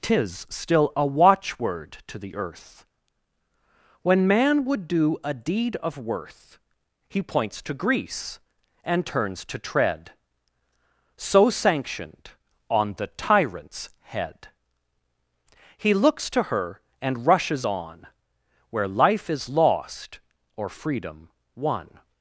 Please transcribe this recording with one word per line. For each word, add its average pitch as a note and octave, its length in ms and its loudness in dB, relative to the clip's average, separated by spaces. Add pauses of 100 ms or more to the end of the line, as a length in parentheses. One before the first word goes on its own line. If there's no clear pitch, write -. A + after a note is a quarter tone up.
'Tis A2+ 480 -2
still D#3 460 2
a D3 100 2
watchword C#3 920 2 (100)
to - 100 -14
the G2 180 -10
earth: - 500 -10 (1160)
When F#3 260 4
man C4 380 4
would A#3+ 220 -4
do D#3+ 360 2
a D3 100 -4
deed G#3 440 -4
of D3+ 200 -6
worth A2 600 -8 (500)
He - 140 -4
points A2+ 400 -2
to D3 140 -8
Greece, E3+ 640 -4 (440)
and F3 220 0
turns G2+ 400 -4
to - 140 -10
tread, F2+ 540 -2 (1040)
So G3+ 340 4
sanctioned, - 800 -2 (360)
on G#2+ 260 0
the G2 140 -6
tyrant's G2 840 -2 (100)
head; - 500 -10 (1300)
He G#3 160 2
looks A3 360 2
to A#3+ 140 -2
her, F#2+ 380 -4 (200)
and B2+ 260 -2
rushes D#3 400 2
on E2 420 -6 (600)
Where G#2 200 -2
life D3+ 420 2
is C#3 180 -6
lost, C3 680 0 (380)
or G#2 120 -6
freedom E2+ 640 -8 (240)
won. A#2+ 460 -6 (200)